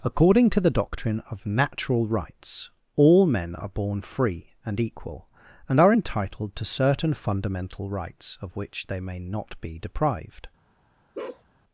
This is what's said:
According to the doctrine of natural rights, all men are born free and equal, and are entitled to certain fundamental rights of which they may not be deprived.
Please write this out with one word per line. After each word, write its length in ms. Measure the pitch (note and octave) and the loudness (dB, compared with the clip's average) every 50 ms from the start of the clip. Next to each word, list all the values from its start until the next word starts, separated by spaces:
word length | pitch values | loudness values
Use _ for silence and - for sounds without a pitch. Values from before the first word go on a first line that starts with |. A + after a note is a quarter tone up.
| - | -4
According 460 | A#2+ - - D#3 F3+ G3 A#3+ B3 A3 | -4 2 4 6 6 6 6 4 4
to 80 | - G#3 | 4 4
the 120 | F3+ F3 | 2 2
doctrine 500 | - - G2+ - - - - A2+ G#2+ A2 - - | 2 2 -2 -2 -6 -4 -2 -2 -2 -2 -4 -10
of 160 | A2 G2 - | -12 -10 -6
natural 600 | G#2 G2+ A#2 C#3+ D3 - - - - B2+ A#2 A2+ | -2 0 0 0 0 -2 -8 -2 0 0 0 0
rights, 640 | G#2+ A2+ G2+ - - - _ - - - - - - _ _ _ _ _ | 0 -2 -2 -4 -6 -16 _ -10 -10 -8 -8 -10 -12 _ _ _ _ _
all 320 | - D3 D3+ F3 F#3 G3 | 6 8 8 8 8 6
men 260 | E3+ A#2+ F#2+ E2+ E2+ F2 | 4 2 0 -2 -4 -8
are 160 | F2 G2+ G2+ | -8 -10 -8
born 320 | - A2 G2+ G2+ G2+ G2+ | -4 -4 -4 -2 -4 -4
free 520 | - - - - C3 G#2+ F2 E2 - _ _ _ _ | -6 -8 -2 -2 0 0 -2 -6 -12 _ _ _ _
and 140 | A2+ G#2 G2+ | -6 -2 -2
equal, 500 | A#2 A2 _ - - - - - - _ _ _ - - - - - - | -2 -4 _ -10 -12 -12 -12 -12 -18 _ _ _ -20 -20 -20 -20 -4 2
and 100 | C3+ C#3 | 4 6
are 140 | E3+ G3 | 6 6
entitled 640 | A3+ A#3 - - - A2 G2 F#2+ - - A2 G2+ _ | 6 4 0 -2 -4 -4 -4 -4 -6 -10 -10 -8 _
to 100 | - A2 | -6 -4
certain 480 | - - - C3 C#3 D#3+ - - D#3+ | -4 0 2 2 2 2 2 -2 -4
fundamental 760 | C#3 - - A#2 G2+ G2 G2 G#2 F#2+ F2+ F#2 F2+ - - G2 G2 | -4 -2 -2 -2 -2 -2 -2 -4 -4 -4 -6 -8 -8 -10 -8 -6
rights 500 | G2+ G2 E2+ F2 - _ - - - - | -6 -8 -8 -10 -12 _ -12 -12 -10 -10
of 140 | G#2 F2+ - | -12 -10 -8
which 320 | G2+ G2+ - - - - | -10 -10 -8 -10 -14 -8
they 140 | - G2 F#2 | -6 -8 -6
may 180 | F#2 F#2 F2+ F2+ | -6 -8 -8 -8
not 420 | F2+ F2+ G2+ G#2+ - _ - - | -8 -6 -6 -8 -8 _ -14 -12
be 160 | - F2 D#2+ | -10 -12 -10
deprived. 720 | E2 - E2+ _ - D#3 D3 A2+ D#2+ - - - - - - _ _ _ _ _ _ _ _ _ _ _ _ _ - - - - _ _ _ _ _ _ _ | -10 -12 -8 _ -2 0 0 -2 -4 -10 -14 -18 -20 -20 -20 _ _ _ _ _ _ _ _ _ _ _ _ _ -12 -12 -12 -14 _ _ _ _ _ _ _